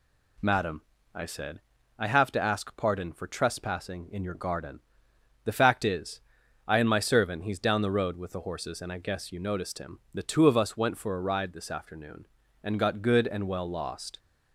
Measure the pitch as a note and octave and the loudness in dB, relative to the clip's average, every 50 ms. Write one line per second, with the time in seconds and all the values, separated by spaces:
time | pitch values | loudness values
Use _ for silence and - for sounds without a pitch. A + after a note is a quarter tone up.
0 | _ _ _ _ _ _ _ - - G2+ G2+ F#2+ F2 E2+ D#2 D#2 _ _ _ _ | _ _ _ _ _ _ _ -2 2 4 4 4 2 -2 -6 -8 _ _ _ _
1 | _ _ _ F2+ E2+ E2 - - D2 D2 E2 G2 _ _ _ _ _ _ _ - | _ _ _ -10 -8 -8 -8 -10 -10 -10 -10 -14 _ _ _ _ _ _ _ -6
2 | A2 G#2 A#2 C#3+ C3+ - - A#2 F#2 G#2+ G#2 - - - _ - - A2 G2+ F#2+ | -4 4 4 4 4 4 2 0 2 2 0 -2 -4 -12 _ 0 0 0 0 0
3 | F2+ E2+ D#2 - - - - - C#3 A#2+ - - - A2 F#2 E2+ - - F#2 F2 | -4 -6 -6 -10 -12 -10 -2 0 0 0 0 -2 -6 -4 -6 -6 -6 -10 -10 -10
4 | F2 - - G2 F#2 F2+ E2+ - - F2+ F2 E2+ D#2 C#2+ C2+ - _ _ _ _ | -10 -8 -6 -6 -4 -6 -6 -6 -4 -4 -4 -4 -6 -10 -14 -16 _ _ _ _
5 | _ _ _ _ _ _ _ _ _ A2+ - - C3+ B2+ A#2+ - - A2 F#2 E2 | _ _ _ _ _ _ _ _ _ -6 2 6 6 6 6 4 0 0 0 0
6 | E2+ - - - _ _ _ _ _ _ _ _ _ - G#2+ A#2 A#2+ A2+ A2 G#2 | -4 -10 -14 -16 _ _ _ _ _ _ _ _ _ 2 4 4 6 6 4 4
7 | - - C3 A#2 G2+ F2 F2+ D#2+ F2 G#2+ G2 E2+ - A2+ G#2+ G#2+ G#2 G2 F#2+ G2+ | 4 4 4 4 4 4 -2 -6 -4 -6 -6 0 2 2 2 4 2 2 2 2
8 | F#2+ F2+ F2 F2 F2+ E2+ - F#2 - F#2 E2+ D#2+ - E2+ E2 - F2+ F2 F2+ F#2 | 2 0 -2 -6 -10 -10 -10 -8 -8 -6 -8 -6 -8 -10 -8 -8 -8 -8 -8 -6
9 | - G#2 G2 F#2 - - F#2 F2 F2+ G#2 G#2 F#2+ F2 - - - C2+ - - - | -4 -6 -6 -6 -6 -10 -8 -6 -2 -2 -2 -2 -4 -6 -8 -12 -12 -14 -14 -18
10 | _ _ - - - - - D3+ D#3+ D3 A#2+ A#2 G#2 - - A2 A2+ A#2 A#2 - | _ _ -8 -8 -8 -2 4 6 6 8 8 6 2 0 0 0 0 0 -2 -4
11 | - A2 F#2+ F2+ F#2 F#2+ F#2+ F#2+ F#2+ F#2 E2+ E2 - - E2 D#2 - - - D#2+ | -4 -4 -4 -2 0 0 0 0 -2 -4 -8 -12 -8 -8 -8 -8 -8 -10 -16 -14
12 | D2+ D2+ - - - _ _ _ _ _ _ _ - G2+ G#2+ G2+ A2 G#2 - G#2 | -14 -14 -16 -18 -20 _ _ _ _ _ _ _ -4 -4 0 2 2 0 0 0
13 | G#2 A#2+ A#2+ A#2+ A2+ - - G#2 G2+ F#2 F#2+ F#2 F2+ F2 F2 E2 D2+ B1+ A#1+ - | 2 4 6 6 4 2 -2 -4 -2 -2 -2 -2 -2 -4 -4 -4 -4 -4 -6 -8
14 | - - - _ _ _ _ _ _ _ | -12 -14 -14 _ _ _ _ _ _ _